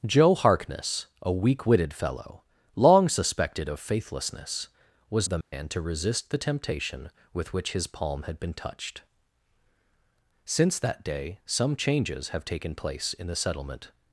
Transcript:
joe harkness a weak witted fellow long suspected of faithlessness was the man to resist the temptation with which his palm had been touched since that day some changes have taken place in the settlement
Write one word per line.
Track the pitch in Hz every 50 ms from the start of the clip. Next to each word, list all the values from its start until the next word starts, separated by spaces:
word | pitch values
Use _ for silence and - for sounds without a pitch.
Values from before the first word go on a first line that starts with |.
| -
joe | 107 - 139 160 175 190
harkness | - - 113 92 - - - 69 - - - - - - _ _ _
a | - 92
weak | 92 92 98 123 135 135 -
witted | 113 120 92 82 73 -
fellow | - - 71 65 - - - - - _ _ _ _ _ _ _
long | 101 123 160 185 196 190
suspected | 160 - - 90 - - - 87 - - - 78 71
of | 73 -
faithlessness | - - 104 110 - - - 67 - - - 76 73 - - - - - _ _ _ _ _ _ _ _
was | 104 110 101 90
the | 92
man | 82 - _ - 67 73 -
to | - 92
resist | 80 85 82 76 80 104 123 - - _
the | - 147
temptation | - 151 143 143 - - 80 71 - - - 65 67 - _ _ _ _ -
with | 87 85 -
which | - 92 87 -
his | - 95 85
palm | - - - 82 76 71 71
had | 78 - 82 -
been | - 85 85
touched | - - - - - - - - - _ _ _ _ _ _ _ _ _ _ _ _ _ _ _ _ _ _ _ _ _ _ _ _ _ _ _ _ _
since | - - - 160 185 - -
that | - - - -
day | - 78 73 69 71 73 98 - _
some | - - - 120 143 147
changes | - - 139 143 147 113 - 80 - - -
have | - 80 -
taken | - 87 82 - - 78
place | - - 78 69 - - -
in | - - 87
the | 87 85
settlement | - - 95 80 73 67 69 65 62 - - _ _ _ _